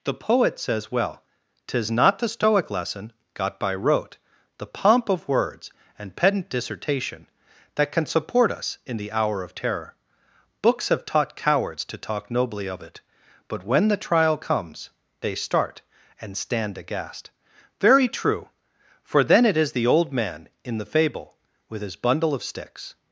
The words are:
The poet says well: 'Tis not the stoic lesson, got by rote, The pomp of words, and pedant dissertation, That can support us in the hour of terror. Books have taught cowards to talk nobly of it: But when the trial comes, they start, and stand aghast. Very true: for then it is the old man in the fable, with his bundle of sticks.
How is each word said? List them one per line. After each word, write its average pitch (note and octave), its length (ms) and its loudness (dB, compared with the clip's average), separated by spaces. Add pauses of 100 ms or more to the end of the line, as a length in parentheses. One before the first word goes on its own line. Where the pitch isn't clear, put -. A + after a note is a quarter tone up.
The C3 120 -4
poet A3+ 420 2
says A2 340 -2
well: A2+ 300 -2 (460)
'Tis A2+ 240 -2
not C3+ 280 4
the A#3 100 -2
stoic G#3+ 420 0
lesson, G2 420 -6 (220)
got G2 240 -4
by F#2+ 160 -2
rote, A2 420 0 (420)
The G#2 80 -8
pomp A#3 420 2
of F#3 180 -2
words, A2+ 460 -2 (260)
and G2+ 160 -10
pedant G2 340 2
dissertation, A#2 800 -4 (460)
That D3 160 2
can D#3+ 160 0
support F3 460 2
us - 340 -8
in A#2+ 100 -6
the G#2 140 -6
hour G#2+ 320 0
of F2 120 -10
terror. F#2+ 420 -6 (640)
Books A#3+ 260 2
have - 180 0
taught - 300 0
cowards A2+ 480 0
to - 140 -12
talk G#2 340 -8
nobly A2 380 -2
of F#2 120 -8
it: E2 200 -16 (480)
But F#2+ 160 -6
when D3 240 4
the G#3 80 2
trial D#3+ 400 2
comes, G2 540 -4 (280)
they G#2 160 -4
start, - 460 -2 (400)
and G2+ 160 -10
stand G#2+ 400 -4
aghast. F2 540 -10 (500)
Very B3+ 260 6
true: G#2 440 -2 (520)
for C#3 220 2
then G3 200 6
it F#3 120 2
is D3+ 160 2
the A#2 160 0
old D3 260 4
man F2+ 340 -4 (160)
in A#2 140 -4
the G#2 80 -4
fable, D3 520 0 (320)
with G#2+ 120 -8
his G2 140 -8
bundle D3 400 2
of - 80 -8
sticks. - 500 -12 (180)